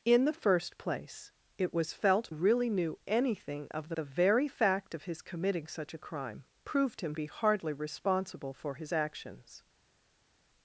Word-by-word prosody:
In 240 +2 +7
the 305 - +3
first 180 - +2
place - - -6 0.3
it 180 -2 0
was 165 -1 0
felt 195 -1 +3
really 210 +10 +3
knew 180 -7 0
anything 210 - 0
of 155 0 -6
the 165 - -5
the 160 - -2
very 185 - +4
fact 195 -8 +1
of 145 - -12
his 170 -3 -6
committing 175 -2 -2
such 155 0 -7
a - - -7
crime 135 -6 -8 0.2
proved 275 -7 0
him 155 -3 -3
be 155 -1 -4
hardly 210 -3 +1
responsible 150 0 -2
for 140 +1 -6
his 155 +1 -9
actions. 155 - -4
170 Hz, 165 wpm, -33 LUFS, 155-210 Hz, 0.3 s, In